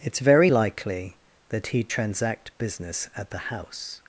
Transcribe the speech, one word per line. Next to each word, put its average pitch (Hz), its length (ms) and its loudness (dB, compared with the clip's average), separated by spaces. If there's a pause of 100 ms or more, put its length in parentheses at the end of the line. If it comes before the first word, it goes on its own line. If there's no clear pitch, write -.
It's - 160 -6
very 143 300 8
likely 101 680 0 (320)
that 110 180 -4
he'd 117 240 -2
transact 113 720 -4
business 87 580 -8
at 101 160 -10
the 92 80 -10 (100)
House." - 600 -12